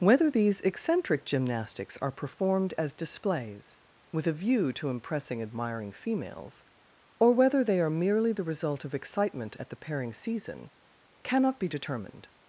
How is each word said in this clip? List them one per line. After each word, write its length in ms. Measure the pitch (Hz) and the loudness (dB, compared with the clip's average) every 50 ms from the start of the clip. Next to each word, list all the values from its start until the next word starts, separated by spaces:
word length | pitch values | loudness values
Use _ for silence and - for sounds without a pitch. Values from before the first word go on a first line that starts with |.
Whether 300 | 175 185 240 285 330 302 | 8 6 6 6 6 4
these 300 | 262 226 208 208 196 - | 4 4 4 4 2 2
eccentric 640 | - 190 185 - - - 330 359 349 - 165 139 - | 0 -2 -2 0 0 2 2 2 2 2 0 0 0
gymnastics 680 | - - 131 131 123 120 117 110 - - - 98 - - | -2 0 0 2 0 0 -2 -4 -6 -6 -8 -8 -8 -6
are 140 | - - - | -6 -6 -6
performed 640 | - - - 139 - - 190 190 190 190 190 185 - | -4 -6 -10 -10 -4 -2 0 2 2 2 0 -2 -2
as 160 | - 160 143 | -4 -4 -4
displays, 840 | - - 165 - - - - 202 180 139 120 107 101 104 - - - _ _ _ _ _ _ _ | -4 -8 -8 -8 -10 -4 -2 -2 -2 -2 -4 -8 -12 -14 -16 -20 -20 _ _ _ _ _ _ _
with 140 | - 160 147 | -6 0 0
a 80 | 170 156 | 0 -2
view 400 | 151 185 220 262 233 175 135 123 | 0 0 2 2 4 2 0 0
to 160 | - - 139 | -2 -2 -2
impressing 540 | 123 120 - - 160 147 - - 123 113 113 | -4 -4 -4 -4 -4 -4 -2 -4 -4 -4 -4
admiring 480 | 107 120 120 117 117 117 113 107 101 | -6 -4 -4 -4 -4 -4 -4 -6 -8
females, 720 | 98 - - 226 226 180 113 90 - 85 - - - - - _ _ _ _ _ _ _ _ _ _ _ | -10 -8 -4 -4 -4 -2 -4 -6 -10 -12 -14 -14 -16 -20 -20 _ _ _ _ _ _ _ _ _ _ _
or 140 | 226 240 247 | 6 6 8
whether 300 | 240 254 262 277 277 247 | 6 6 6 6 4 4
they 160 | 220 196 180 | 4 4 4
are 120 | 165 156 | 4 2
merely 400 | 156 165 175 196 208 220 226 233 | 2 2 2 2 2 2 2 2
the 100 | 214 208 | 0 0
result 420 | 180 160 160 147 - 151 143 135 - | -2 -4 -2 -2 0 -2 -2 -2 -4
of 120 | 139 143 | -6 -6
excitement 640 | 131 - - - 202 202 202 - 135 110 104 - | -6 -6 -4 -2 0 -2 0 -2 -6 -8 -8 -8
at 100 | - 135 | -10 -10
the 80 | - 123 | -12 -12
pairing 380 | - - 151 151 139 127 117 110 | -12 -8 -6 -4 -4 -4 -6 -8
season 560 | - - 233 226 220 - - 76 65 - - _ _ _ _ _ _ _ _ _ _ | -8 -6 -4 -4 -4 -6 -8 -12 -12 -14 -18 _ _ _ _ _ _ _ _ _ _
cannot 380 | _ - 247 262 262 262 262 - | _ 0 2 4 4 2 2 0
be 80 | 196 | -4
determined. 600 | 170 - 143 - - 139 117 98 - - 98 - - _ _ _ | -4 -2 -4 -4 -4 -4 -4 -4 -8 -14 -18 -20 -20 _ _ _